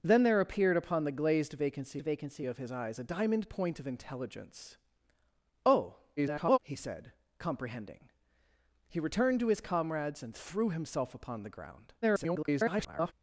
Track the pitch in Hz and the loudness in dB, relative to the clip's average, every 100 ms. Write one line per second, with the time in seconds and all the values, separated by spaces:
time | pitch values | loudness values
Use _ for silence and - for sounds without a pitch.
0 | 165 240 240 214 185 - 190 170 - 170 | 6 6 8 6 2 4 4 4 2 0
1 | 147 135 156 156 147 143 147 - 135 139 | 0 2 4 4 2 0 -2 -2 -8 -6
2 | 143 147 147 - 127 120 120 127 113 113 | -4 -4 -4 -6 -6 -4 -6 -4 -6 -6
3 | 120 170 220 220 208 - 180 156 135 123 | -6 -2 2 0 -2 -4 -4 -2 -6 -8
4 | - 131 123 113 104 - - - _ _ | -8 -8 -8 -8 -16 -18 -18 -20 _ _
5 | _ _ _ _ _ _ - 254 90 - | _ _ _ _ _ _ 4 4 2 -12
6 | _ - 143 147 170 175 - 143 127 82 | _ -2 -2 0 2 2 2 -10 -8 -8
7 | 110 _ _ _ 175 135 120 117 98 - | -12 _ _ _ -6 -4 -6 -8 -12 -16
8 | - _ _ _ _ _ _ _ _ 170 | -20 _ _ _ _ _ _ _ _ -4
9 | 156 196 254 254 233 202 - 175 160 160 | -2 2 2 2 2 0 0 0 0 -2
10 | 147 143 117 - - 185 226 165 151 147 | -2 -6 -12 -12 -6 0 0 0 -4 -2
11 | 127 165 - 113 104 95 78 71 113 _ | -4 -6 -10 -8 -10 -12 -14 -16 -20 _
12 | 226 202 165 170 151 143 226 196 - 73 | 0 2 0 0 2 2 2 0 -4 -4
13 | 170 _ | -4 _